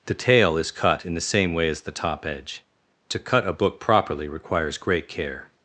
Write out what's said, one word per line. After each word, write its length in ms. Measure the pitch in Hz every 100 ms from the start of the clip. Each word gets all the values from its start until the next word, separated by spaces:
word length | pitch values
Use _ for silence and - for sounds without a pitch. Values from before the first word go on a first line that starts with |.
| -
The 80 |
tail 420 | - - 123 95 80
is 140 | 78
cut 360 | - 92 76
in 100 | 92
the 140 | 82 -
same 240 | 107 90
way 160 | 82 82
as 120 | 73
the 100 | -
top 340 | - 85 73
edge. 380 | 82 71 67 - _ _ _ _ _
To 100 | -
cut 260 | - 127
a 80 | 95
book 280 | 80 98 -
properly 500 | - 107 - 73 76
requires 480 | 78 - 87 78 73
great 320 | - 87 -
care. 440 | - 73 67 - _